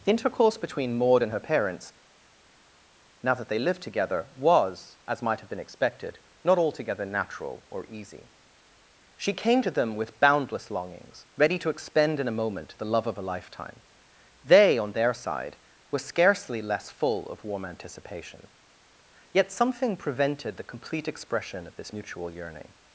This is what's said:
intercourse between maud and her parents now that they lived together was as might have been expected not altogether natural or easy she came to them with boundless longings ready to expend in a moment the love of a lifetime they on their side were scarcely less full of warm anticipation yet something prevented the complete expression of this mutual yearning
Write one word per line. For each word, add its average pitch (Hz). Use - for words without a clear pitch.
intercourse 226
between 127
maud 123
and 110
her 107
parents 104
now 127
that 117
they 110
lived 175
together 95
was 131
as -
might 113
have 101
been 98
expected -
not 180
altogether 110
natural 95
or 95
easy 107
she -
came 240
to 196
them 117
with 110
boundless 143
longings 90
ready 156
to 165
expend 151
in 127
a 110
moment 101
the 107
love 110
of 104
a 101
lifetime -
they 170
on 104
their 113
side 73
were 139
scarcely 170
less 104
full 113
of -
warm 101
anticipation -
yet 185
something 240
prevented 139
the -
complete 151
expression 101
of 85
this -
mutual 98
yearning 85